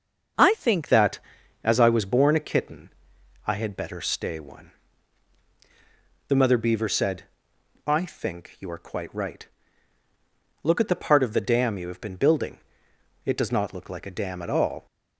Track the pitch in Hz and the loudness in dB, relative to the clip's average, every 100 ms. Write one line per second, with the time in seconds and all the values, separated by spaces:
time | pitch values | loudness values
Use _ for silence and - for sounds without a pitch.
0 | _ _ _ - 320 453 - 185 - 117 | _ _ _ 4 4 4 0 -2 4 4
1 | 104 - - - _ _ 110 117 117 117 | 4 0 -18 -20 _ _ 0 4 6 4
2 | 98 123 143 156 - 131 - 78 76 _ | 0 2 4 2 0 -2 -2 -16 -18 _
3 | _ _ - _ - 104 110 98 87 87 | _ _ -20 _ -4 -2 -4 -6 -8 -8
4 | - - 98 80 71 - - _ _ _ | -8 -6 -6 -6 -10 -18 -20 _ _ _
5 | _ _ _ _ _ _ _ _ _ _ | _ _ _ _ _ _ _ _ _ _
6 | _ _ _ 135 127 123 113 110 107 - | _ _ _ 2 4 4 2 0 -2 -2
7 | 104 95 - _ _ _ _ _ - 156 | -2 -4 -12 _ _ _ _ _ -2 -2
8 | 180 - 107 87 - - 92 85 - - | -2 -8 -8 -8 -16 -12 -10 -10 -8 -8
9 | 85 104 98 - - _ _ _ _ _ | -6 -6 -6 -8 -20 _ _ _ _ _
10 | _ _ _ _ _ _ 151 170 220 - | _ _ _ _ _ _ 0 0 0 -2
11 | - 147 123 110 104 120 123 101 87 90 | 4 4 4 0 2 0 0 -2 -6 -8
12 | 104 92 143 156 76 - _ _ _ _ | -10 0 0 2 -2 -10 _ _ _ _
13 | _ _ - 131 110 113 101 92 - 87 | _ _ -6 -2 0 0 -2 -8 -10 -10
14 | 98 92 95 90 87 147 101 76 _ _ | -8 -6 -6 -6 -4 -2 -2 -4 _ _
15 | _ | _